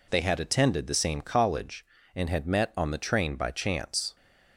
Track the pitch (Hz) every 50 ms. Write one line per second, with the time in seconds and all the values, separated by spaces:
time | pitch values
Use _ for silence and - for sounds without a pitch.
0 | _ - - 87 80 95 85 80 78 - - 135 135 135 87 76 64 71 71 -
1 | - 85 76 73 - - - 120 117 104 78 62 - - - - _ _ _ _
2 | _ _ _ 92 90 82 92 82 76 87 92 101 113 - - 92 82 76 76 -
3 | - - 120 110 87 76 71 64 64 62 - - - 104 92 69 - - - -
4 | - - - _ _ _ _ _ _ _ _